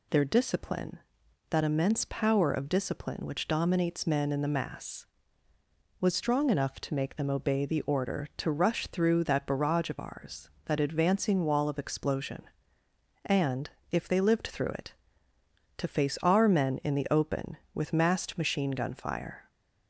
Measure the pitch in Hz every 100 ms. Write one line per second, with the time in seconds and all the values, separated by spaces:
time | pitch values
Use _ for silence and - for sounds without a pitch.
0 | _ 147 139 226 - - - - - -
1 | _ _ _ _ _ 160 151 151 180 226
2 | - - 220 220 156 - 143 190 - 147
3 | - - - 139 - 160 170 180 175 -
4 | - 151 147 143 147 143 120 - - -
5 | - _ _ _ _ _ _ _ _ _
6 | 185 - - 254 294 160 135 - - 143
7 | 135 - 139 139 139 139 143 160 - 139
8 | 127 - 147 - - 147 190 - - -
9 | 165 170 156 139 - 135 147 170 160 139
10 | - - - - - _ - 147 147 160
11 | 165 196 - 190 160 147 147 143 - -
12 | 143 135 - - - _ _ _ _ _
13 | _ _ - 196 151 127 147 _ _ 170
14 | - 185 196 220 - - - - - -
15 | _ _ _ _ _ _ _ - 170 -
16 | 143 - 175 202 220 170 135 131 151 143
17 | - 151 151 - - - _ - 151 160
18 | 165 185 - - 151 - 139 131 113 -
19 | - 60 - - _ _ _ _